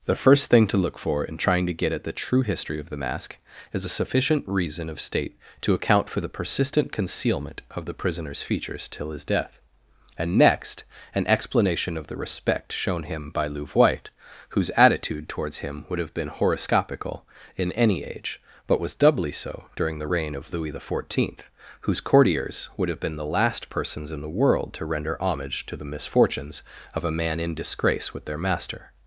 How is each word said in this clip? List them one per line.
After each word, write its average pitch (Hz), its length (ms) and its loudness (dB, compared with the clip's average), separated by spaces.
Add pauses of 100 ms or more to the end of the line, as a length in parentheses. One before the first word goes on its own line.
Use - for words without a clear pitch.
The - 100 2
first - 340 6
thing 117 180 8
to - 100 0
look 90 200 0
for 73 260 -2
in 80 140 -6
trying 90 300 2
to 87 60 -2
get 85 180 -2
at 78 140 -4
the - 60 -4
true - 300 0
history 82 380 -2
of 76 100 -10
the 73 80 -6
Mask 67 400 -6 (340)
is 95 140 -2
a 92 40 0
sufficient 131 580 2
reason 85 420 -2
of 80 100 -10
state - 380 -2 (240)
to 98 140 2
account 101 340 2
for - 120 -4
the 82 80 -6
persistent - 640 0
concealment 87 720 0 (140)
of 82 100 -6
the 85 80 -6
prisoner's 80 480 -4
features - 480 -4
till 78 220 -6
his 78 120 -8
death; - 380 -2 (560)
and 85 220 2
next, - 460 2 (280)
an 95 140 0
explanation 95 720 2
of 78 100 -8
the 80 80 -8
respect - 580 -2
shown 87 300 -2
him 76 260 -6
by 76 160 -2
Louvois, 73 640 2 (400)
whose 92 220 0
attitude 85 580 4
towards 78 300 -4
him 73 280 -6
would 85 120 -4
have 82 160 -6
been 78 160 -4
horoscopical 85 920 0 (340)
in 90 180 -2
any 107 300 2
age, - 380 -10 (280)
but 90 120 4
was 85 140 -2
doubly 117 400 4
so - 320 -4 (100)
during 80 220 -2
the 76 100 -4
reign 78 300 0
of 76 180 -8
Louis 80 160 -2
the 71 100 -8
Fourteenth, - 720 -4 (320)
whose 92 180 2
courtiers 80 760 4
would 90 120 0
have 82 120 -4
been 80 160 -2
the 76 100 -4
last 101 420 0
persons 78 440 -4
in 73 100 -6
the 78 80 -6
world 98 440 2
to 82 120 -6
render 78 340 -4
homage 71 460 -4
to - 100 -8
the 76 80 -10
misfortunes 73 760 0 (320)
of 80 100 -2
a 80 80 0
man 82 280 0
in 85 160 -2
disgrace - 580 0
with - 120 -10
their 76 120 -6
master. - 540 -4 (140)